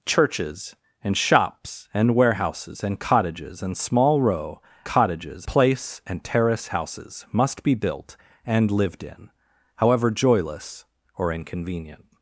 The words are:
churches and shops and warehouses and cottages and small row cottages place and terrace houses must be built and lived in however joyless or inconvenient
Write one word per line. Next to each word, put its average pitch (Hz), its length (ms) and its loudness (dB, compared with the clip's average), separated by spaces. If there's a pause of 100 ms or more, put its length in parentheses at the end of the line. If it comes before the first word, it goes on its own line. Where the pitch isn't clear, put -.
churches 90 680 -2 (280)
and 98 120 0
shops - 760 0
and 113 220 2
warehouses 104 680 0
and 101 160 -4
cottages 85 640 0
and 92 140 -4
small 139 440 2
row 82 400 -2 (220)
cottages 87 640 -2
place 131 640 0
and - 180 -8
terrace 117 440 0
houses - 640 -8
must 127 320 0
be 139 120 4
built 85 420 -6 (280)
and 110 260 2
lived 101 320 0
in 76 280 -16 (460)
however 117 340 4
joyless 101 760 0 (320)
or 87 140 0
inconvenient 82 760 -8 (160)